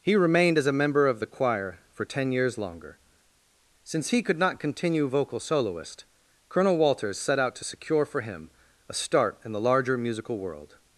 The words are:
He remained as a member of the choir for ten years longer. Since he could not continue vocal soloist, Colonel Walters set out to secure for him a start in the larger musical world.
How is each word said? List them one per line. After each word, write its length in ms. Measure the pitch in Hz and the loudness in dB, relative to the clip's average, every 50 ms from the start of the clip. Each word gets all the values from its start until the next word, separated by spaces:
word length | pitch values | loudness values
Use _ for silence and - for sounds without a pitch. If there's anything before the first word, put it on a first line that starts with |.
| _ | _
He 120 | 196 208 | 4 4
remained 420 | 202 180 165 165 170 175 175 165 | 4 4 6 6 6 4 6 4
as 80 | 156 131 | 4 2
a 60 | 143 | 2
member 360 | 139 139 143 147 139 147 143 | 2 2 0 2 4 4 4
of 120 | 135 123 107 | 4 2 0
the 80 | 113 | -6
choir 520 | - - - 135 123 113 101 98 95 87 - _ _ | -10 -4 0 0 0 0 0 -4 -6 -10 -14 _ _
for 140 | _ - 110 | _ -8 -8
ten 260 | - - 139 135 131 | -4 -4 -2 -2 0
years 260 | 127 127 127 127 113 | 0 0 0 0 -2
longer. 400 | 110 104 90 85 82 76 73 - _ _ _ _ _ _ _ _ _ _ _ _ _ _ _ _ _ _ | -4 -8 -8 -8 -14 -16 -18 -20 _ _ _ _ _ _ _ _ _ _ _ _ _ _ _ _ _ _
Since 260 | - - 160 143 - | -6 -6 -4 -2 0
he 140 | 240 247 202 | 0 0 0
could 160 | - 175 156 | 0 0 2
not 200 | 185 185 - - | 2 0 0 -2
continue 480 | - 151 131 - - 175 165 156 147 | -6 -6 -4 -2 -2 0 0 0 0
vocal 320 | 135 127 143 135 - 123 113 | 2 0 0 0 0 -4 -8
soloist, 680 | - - 160 147 120 101 87 82 76 - - - - _ _ _ _ _ _ _ _ _ | -4 -2 0 0 0 -2 -4 -6 -10 -14 -16 -20 -20 _ _ _ _ _ _ _ _ _
Colonel 260 | - 180 190 196 180 | 0 2 2 4 4
Walters 440 | 160 160 143 131 - - 101 95 - | 4 4 2 2 0 -2 -6 -6 -4
set 180 | - - 139 | -2 0 0
out 180 | 135 131 120 - | 0 0 -2 -4
to 80 | - | -8
secure 420 | - - - _ - - 160 151 143 | -14 -14 -14 _ -4 0 0 0 0
for 160 | - - 139 | 0 -4 -8
him 300 | 107 113 95 80 78 76 _ _ _ _ _ _ _ - | -6 -6 -12 -12 -14 -18 _ _ _ _ _ _ _ -10
a 40 | |
start 460 | - - - - - 151 120 98 - _ - | -8 -8 -4 0 2 2 2 2 -2 _ -12
in 60 | 113 | -8
the 100 | 110 104 | -6 -2
larger 360 | 110 123 127 135 131 127 131 | 2 2 2 2 2 0 -2
musical 420 | 123 120 120 113 107 110 - 120 101 | -2 -2 -4 -4 -6 -6 -6 -6 -6
world. 400 | 95 90 78 73 73 _ - _ _ _ _ | -6 -8 -10 -10 -16 _ -20 _ _ _ _